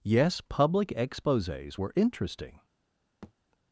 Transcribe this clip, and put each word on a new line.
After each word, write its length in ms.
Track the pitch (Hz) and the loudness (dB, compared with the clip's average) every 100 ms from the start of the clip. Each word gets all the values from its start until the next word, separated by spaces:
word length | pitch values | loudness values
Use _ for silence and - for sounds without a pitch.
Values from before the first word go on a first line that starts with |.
Yes, 380 | 104 113 160 - | 4 4 4 0
public 460 | - - 151 190 202 | -6 2 2 2 -2
exposés 880 | - 131 - - 127 87 69 71 82 | -4 -4 -4 0 0 0 -6 -10 -6
were 160 | 95 - | -2 2
interesting... 640 | 226 - 92 - 65 73 _ _ _ _ _ _ - _ _ _ _ | 2 0 -6 -6 -14 -16 _ _ _ _ _ _ -20 _ _ _ _